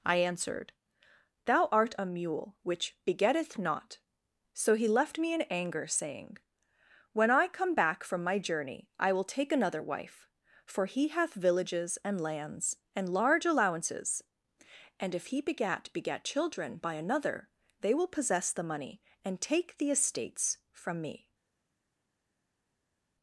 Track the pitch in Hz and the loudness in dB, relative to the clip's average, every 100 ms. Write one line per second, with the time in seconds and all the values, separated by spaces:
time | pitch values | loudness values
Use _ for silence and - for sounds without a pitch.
0 | - 175 180 175 - - - _ _ _ | 4 2 2 0 -4 -6 -8 _ _ _
1 | - - _ _ - 285 349 214 233 - | -20 -20 _ _ 2 4 6 4 4 0
2 | 190 175 175 151 208 - 180 175 - _ | -4 -2 -2 -4 -6 -8 -4 -2 -4 _
3 | - 190 208 320 311 - 175 147 - - | -2 4 4 4 0 -2 -2 -2 -6 -20
4 | _ _ _ _ _ - - 220 226 220 | _ _ _ _ _ -2 2 4 4 4
5 | 311 - 330 330 - 175 175 156 151 - | 2 -2 -2 0 -2 -2 -2 -4 -2 -4
6 | 151 131 - - _ _ _ _ _ - | -4 -10 -14 -20 _ _ _ _ _ -20
7 | _ 214 220 262 359 - 370 302 160 185 | _ 2 6 6 4 0 0 4 2 0
8 | - 180 175 202 185 160 135 - - - | -4 -2 0 -2 0 -2 -4 -10 -16 -2
9 | 190 190 190 - 277 294 185 156 151 101 | 0 2 -2 -4 0 2 2 -2 -6 -8
10 | - - - _ _ - - - 190 262 | -8 -20 -20 _ _ -20 -8 -2 -2 0
11 | 294 339 330 202 180 180 180 175 175 - | 0 0 -2 2 2 2 0 -2 -4 -4
12 | 202 196 156 156 151 - - - _ - | -4 -2 -2 -4 -8 -6 -6 -6 _ -4
13 | 185 185 240 320 339 294 202 165 - - | 0 2 4 4 4 4 2 2 -4 -6
14 | - - - _ _ _ - - - _ | -6 -6 -8 _ _ _ -20 -20 -20 _
15 | 190 175 - 269 320 302 208 165 - 170 | -4 -4 -4 -4 -4 -2 -2 -2 -4 -6
16 | 160 143 - - 330 190 147 170 165 156 | -4 -6 -4 -2 -2 -4 -8 -6 -6 -4
17 | 170 294 185 - - _ _ _ 196 277 | -2 0 0 -4 -12 _ _ _ 0 2
18 | 359 - 254 180 - - 165 151 135 190 | 2 -2 0 0 0 -4 -4 -6 -8 -14
19 | _ _ 196 185 - 320 349 - 285 277 | _ _ -8 -6 0 0 -2 -4 0 2
20 | - 139 113 - - - _ - - 170 | 0 -2 -8 -4 -4 -4 _ -10 -6 -6
21 | 151 - _ _ _ _ _ _ _ _ | -6 -10 _ _ _ _ _ _ _ _
22 | _ _ _ _ _ _ _ _ _ _ | _ _ _ _ _ _ _ _ _ _
23 | _ _ | _ _